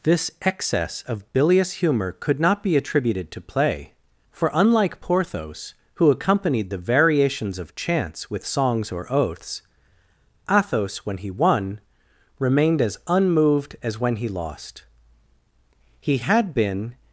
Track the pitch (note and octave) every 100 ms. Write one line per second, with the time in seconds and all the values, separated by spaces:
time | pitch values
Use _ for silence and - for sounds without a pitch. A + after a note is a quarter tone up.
0 | D#3 E3+ - _ F#3+ F#3+ - G2 E2 -
1 | - A2 - C3 D#3 F#3 F#3 - E3 B2
2 | F#2+ - - C3+ E3 G3+ G3+ D3+ - D3
3 | A#2+ F#2+ E2 - - C3 D3 D2+ C#2 _
4 | _ _ _ - E3 D#3 G#3+ A3+ G3 -
5 | - F3+ F3+ F2 D#2 D#2 - _ _ -
6 | E3 C3 - G3 E3+ B2 F#2+ F#2+ F2+ B2+
7 | E3 D3 C#3 - G#2 F#2 E2 - - E3+
8 | E2+ - - G#2 - C#3 C3 A#2 G#2 F2+
9 | F2+ C3+ G#2 E2 - - _ _ _ _
10 | _ _ _ _ - G3 F#3+ A#2 G2 -
11 | - G2 G2+ F#2+ E3+ B2 G2 G#2+ _ _
12 | _ _ _ _ B2+ C#3 D#3+ D#3+ A2+ -
13 | - F#3 F#3+ E3 D3+ D3 C#3 - A#2 G#2+
14 | B2 A2 A2+ F#2 D#2+ D2 - - _ _
15 | _ _ _ _ _ _ _ _ _ _
16 | - C3+ A#2+ A3 G3+ B2 G2+ F#2+ A2+ -
17 | _